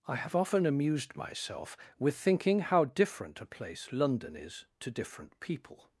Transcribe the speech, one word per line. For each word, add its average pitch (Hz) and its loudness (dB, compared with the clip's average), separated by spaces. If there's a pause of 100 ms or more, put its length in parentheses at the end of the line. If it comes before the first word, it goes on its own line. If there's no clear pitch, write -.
I 131 -2
have - -4
often 185 4
amused 147 2
myself - -8 (220)
with 143 2
thinking 190 4
how 175 4
different - -2
a 110 -12
place - -12
London 127 0
is - -14 (140)
to - -8
different - -10
people. - -8 (120)